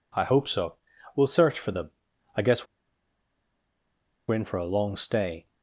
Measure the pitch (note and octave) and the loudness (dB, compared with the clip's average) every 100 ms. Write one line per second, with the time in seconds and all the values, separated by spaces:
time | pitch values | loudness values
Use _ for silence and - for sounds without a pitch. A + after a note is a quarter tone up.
0 | _ - B2 C3+ - - E2+ - _ _ | _ -4 2 2 2 -4 -4 -8 _ _
1 | - - C#3 - D#3+ - - F2+ D#2 _ | -8 0 2 4 4 2 -6 -6 -8 _
2 | _ _ _ - G#2+ A#2+ - _ _ _ | _ _ _ -2 2 0 -2 _ _ _
3 | _ _ _ _ _ _ _ _ _ _ | _ _ _ _ _ _ _ _ _ _
4 | _ _ - A2 G#2 F#2+ F2 G2+ G#2 G2 | _ _ -2 -2 -2 -4 0 0 0 -4
5 | - A2+ F#2 E2+ _ _ | -2 -2 -2 -6 _ _